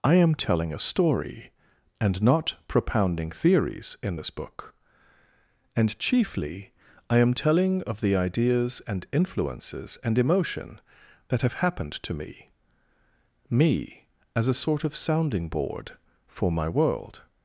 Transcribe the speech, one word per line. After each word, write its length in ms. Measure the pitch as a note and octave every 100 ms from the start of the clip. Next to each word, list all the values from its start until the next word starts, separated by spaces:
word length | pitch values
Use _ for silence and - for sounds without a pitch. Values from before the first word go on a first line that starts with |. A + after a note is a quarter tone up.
I 120 | -
am 200 | F3+ E3+
telling 380 | D#3 - E2+ E2
a 60 | D2+
story, 720 | - - E3+ G#2 B1+ B1 - _ _ _ _ _
and 220 | G#2+ F#2
not 340 | G#2+ D#3+ - - -
propounding 600 | B2+ - A2+ F#2+ E2 D#2+
theories 680 | - E3 F#3 D2+ G1+ - -
in 160 | G#2
this 140 | E2 D#2
book; 460 | - D2 - - _ _ _ _ _ _ _ _ _ _
and 220 | - A2 -
chiefly 720 | - B3 A3 - D2+ F#2 G2+ _ _ - _
I 80 | A#2+
am 160 | A#2+
telling 480 | B2 D#3 E3 F#3 F#3
of 180 | - G#2+
the 140 | G2+
ideas 680 | F#2+ F2+ A#2 B2 B2 A#2+ - -
and 200 | F#2+ -
influences 840 | C#3+ F3+ - D2 B1 - C2+ D#2+ -
and 140 | A#2+ A2
emotion 640 | B2 F#3+ - - - - _ _ - _ _
that 120 | B2
have 120 | B2
happened 400 | - F3+ F3 D2+
to 200 | - -
me 340 | D#2 F2 - - _ _ _ _ _ _ _ _ _ _
me 580 | A#2+ D#3+ F2 A1+ - _ _ _
as 120 | A#2 A#2
a 60 |
sort 300 | B2 - D3+
of 120 | D#3
sounding 540 | - - D#3 D#3+ G2+ E2
board 440 | D2+ C#2 - - - _ _ _
for 260 | - F#2
my 160 | E2 D#2+
world. 540 | A2+ D#3 B1 G1+ - - _